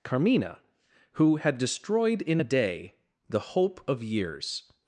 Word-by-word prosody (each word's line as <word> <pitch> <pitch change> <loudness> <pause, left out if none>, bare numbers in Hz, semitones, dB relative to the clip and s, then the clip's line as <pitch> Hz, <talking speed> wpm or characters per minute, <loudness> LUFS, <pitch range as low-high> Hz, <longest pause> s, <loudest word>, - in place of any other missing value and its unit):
Carmina, 190 - +1 0.5
who 155 -1 +5
had 150 -4 0
destroyed 215 - 0
in 160 0 +1
a 160 - +3
day 130 - 0 0.3
the 105 - 0
hope 185 - -1
of 130 -4 -2
years! 105 -7 -5
150 Hz, 135 wpm, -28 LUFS, 120-185 Hz, 0.5 s, who